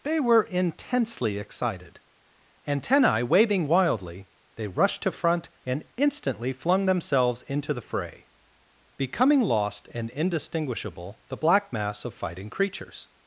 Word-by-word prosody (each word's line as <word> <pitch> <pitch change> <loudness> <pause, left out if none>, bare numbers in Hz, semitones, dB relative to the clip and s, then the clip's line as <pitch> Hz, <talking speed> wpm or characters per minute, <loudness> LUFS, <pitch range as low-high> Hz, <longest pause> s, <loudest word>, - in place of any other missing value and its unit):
They 315 +2 0
were 235 -5 +5
intensely 185 - -1
excited. 105 - -5 0.7
Antennae 145 - +3
waving 190 - +4
wildly, 100 - +1 0.3
they 110 -2 -5
rushed 95 - +1
to - - +1
front 170 0 0 0.2
and 130 +4 -2
instantly 285 - 0
flung 180 +9 +1
themselves 130 -10 +2
into 145 +1 -3
the - - -7
fray, - - -6 0.7
becoming 255 - +3
lost 105 - 0
and 115 -1 -5
indistinguishable 130 - -3
the 130 - -6
black 175 +6 +3
mass 105 -2 -3
of 120 - -6
fighting 95 +4 -7
creatures. 195 - -4
145 Hz, 125 wpm, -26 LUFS, -, 0.7 s, were